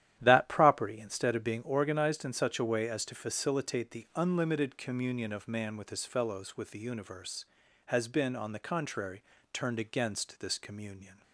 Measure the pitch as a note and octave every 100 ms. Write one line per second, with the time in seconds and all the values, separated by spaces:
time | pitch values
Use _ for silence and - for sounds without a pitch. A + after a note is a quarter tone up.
0 | _ _ A#2+ B2+ - - D3+ - G#2 A2
1 | G#2+ - B2+ A#2 A2+ A2+ - C#3 D3 D3+
2 | D3+ D3+ C#3 A#2+ B2+ - A#2 A2 A#2 A2
3 | - - A2+ - D3+ C#3 - B2 A2+ A#2
4 | - D#3+ F3 F3 D#3+ D#3 C#3 - - B2+
5 | B2+ B2 A2+ G#2 - A2+ A2 G#2+ G2+ G2
6 | - B2+ A#2 G2 G2 - G#2 G#2 A#2 A#2
7 | F#2+ F#2 F#2 - - _ _ _ - B2+
8 | A#2 D3 C3+ B2 G#2+ G#2+ - E3+ D3 -
9 | G2 F#2+ _ - _ - C3 A2+ A2 C3+
10 | A#2 G2+ - - F#2+ - - G#2 G#2 G2
11 | F#2+ F#2+ _